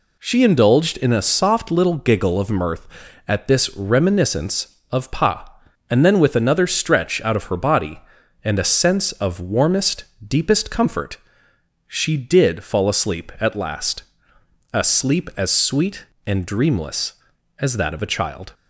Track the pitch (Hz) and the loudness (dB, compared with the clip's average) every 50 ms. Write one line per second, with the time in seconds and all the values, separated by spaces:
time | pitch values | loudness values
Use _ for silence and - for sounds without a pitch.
0 | _ _ _ _ - - - 247 262 226 175 123 110 104 117 147 165 160 - - | _ _ _ _ -8 -2 2 4 4 4 6 6 6 6 6 4 4 0 -6 -2
1 | 135 123 120 104 - - - - 190 196 170 170 - - 175 175 185 180 170 143 | 0 0 2 2 2 0 0 2 2 2 2 0 -2 -2 0 0 2 0 0 0
2 | - 127 113 95 104 92 87 98 98 98 107 95 90 85 82 - - - - - | 2 2 2 2 2 0 0 0 -2 -2 -2 -2 -2 -2 -4 -6 -10 -20 -20 -20
3 | - - - - _ - 104 101 - - 135 127 - - - 98 98 98 117 135 | -20 -20 -20 -16 _ -4 -4 -2 2 2 2 2 2 -4 -4 -8 -2 2 2 4
4 | 165 190 202 202 147 - - 78 73 104 - - - _ _ _ _ _ - 131 | 4 4 2 2 2 0 0 -4 -4 -4 -6 -6 -6 _ _ _ _ _ -6 -6
5 | 131 - - - 156 107 85 - - - - _ _ _ _ _ _ _ 123 127 | -4 -6 -4 -2 -2 -2 -2 -4 -12 -20 -20 _ _ _ _ _ _ _ 2 4
6 | 151 185 208 190 156 131 - 120 113 127 156 175 180 175 - - - - 160 127 | 4 4 6 6 4 4 4 2 2 2 2 2 0 0 0 -4 0 2 0 0
7 | 82 - - - - 113 110 101 - - 92 87 113 139 156 127 80 76 80 - | 0 -4 -8 -4 -2 -2 -2 -2 -2 -4 -6 -4 0 0 0 0 -2 -6 -12 -18
8 | - _ _ _ _ _ _ _ _ 110 104 98 - - - - - 175 190 196 | -20 _ _ _ _ _ _ _ _ -2 -2 0 0 0 0 2 2 2 2 0
9 | - - - - 101 95 87 90 90 90 101 120 143 170 185 190 196 - - - | -2 -4 -4 -4 -4 -4 -4 -6 -8 -4 0 2 2 2 2 0 0 -2 -4 -4
10 | - _ _ _ 110 101 135 151 160 - 214 208 - - - - 233 - - - | -12 _ _ _ -8 -4 -2 -2 2 2 0 0 0 -4 -2 0 0 0 -2 -6
11 | 71 - - _ _ _ _ _ _ _ _ _ _ _ _ _ _ _ - - | -8 -8 -14 _ _ _ _ _ _ _ _ _ _ _ _ _ _ _ -8 -6
12 | - - 156 143 123 - 175 185 156 92 85 82 - - - 104 95 104 104 - | -4 -2 -4 -4 -2 4 4 6 6 4 2 -4 -8 -2 0 2 2 2 0 0
13 | - 107 90 82 - - - - 110 110 - 107 90 78 73 - - - - - | -2 -2 -4 -4 -6 -14 -8 -4 -4 -4 -2 -4 -6 -6 -6 -6 -6 -6 -6 -8
14 | - _ _ _ _ _ _ _ _ _ _ _ _ _ - 107 92 - - - | -12 _ _ _ _ _ _ _ _ _ _ _ _ _ -2 -2 0 2 0 0
15 | - 127 147 180 - - - - 95 90 - - - - 135 143 170 202 196 - | 0 0 -2 -2 -4 -6 -6 -4 -2 0 0 0 0 0 0 -2 -2 -2 -6 -12
16 | - _ _ _ _ - 101 95 90 - 101 104 135 165 135 87 76 69 - - | -20 _ _ _ _ -2 -2 -2 -2 -4 -2 0 0 0 0 -2 -4 -6 -6 -6
17 | - - - _ _ _ _ _ _ _ _ - 139 135 117 104 87 78 80 76 | -6 -8 -10 _ _ _ _ _ _ _ _ -4 -4 -4 -2 -2 -2 -4 -4 -6
18 | 104 - - - 92 76 67 78 92 - - _ _ | -6 -6 -4 -4 -4 -6 -6 -12 -16 -18 -18 _ _